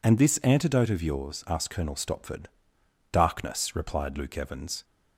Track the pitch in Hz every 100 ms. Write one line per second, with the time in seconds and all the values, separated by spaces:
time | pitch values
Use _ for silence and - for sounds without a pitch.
0 | 110 113 147 - 131 139 160 131 113 95
1 | 80 69 69 - - 82 - - 80 73
2 | - - - - 82 _ _ _ _ _
3 | _ 87 85 - - - - - 76 76
4 | 71 69 69 - 67 67 80 - _ _
5 | _